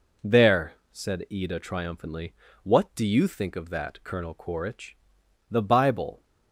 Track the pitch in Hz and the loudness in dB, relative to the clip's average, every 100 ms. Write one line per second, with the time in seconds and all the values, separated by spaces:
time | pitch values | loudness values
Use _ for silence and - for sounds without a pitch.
0 | _ _ 104 117 113 92 82 _ _ - | _ _ 2 6 6 4 -2 _ _ -12
1 | - 92 - 101 90 85 - 92 85 82 | -8 -8 -8 -6 -6 -6 -6 -8 -6 -10
2 | 82 80 82 _ _ _ 92 120 202 - | -10 -10 -10 _ _ _ 2 4 4 -4
3 | 107 110 185 - 95 90 82 82 73 - | 0 2 0 -2 -8 -8 -8 -8 -8 -12
4 | - 92 82 80 - 85 90 - - _ | -10 -10 -10 -12 -8 -6 -8 -10 -20 _
5 | _ _ _ _ _ 113 101 120 139 113 | _ _ _ _ _ -4 4 4 4 0
6 | - - _ _ _ | -8 -10 _ _ _